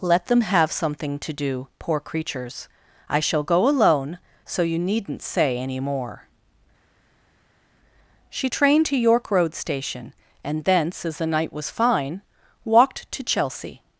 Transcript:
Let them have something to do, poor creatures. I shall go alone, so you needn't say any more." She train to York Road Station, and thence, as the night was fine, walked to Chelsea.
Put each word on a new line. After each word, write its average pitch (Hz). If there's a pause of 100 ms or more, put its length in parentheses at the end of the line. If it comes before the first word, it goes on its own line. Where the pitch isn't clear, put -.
Let 175
them 240
have 180
something 147
to 156
do, 135 (100)
poor 156
creatures. 131 (400)
I 143
shall 151
go 180
alone, 170 (300)
so -
you 165
needn't 185
say 135
any 131
more." 131 (2000)
She -
train 294
to 285
York 233
Road 170
Station, 135 (280)
and 151
thence, 180
as 165
the 165
night 160
was 151
fine, 175 (420)
walked 226
to -
Chelsea. 143 (160)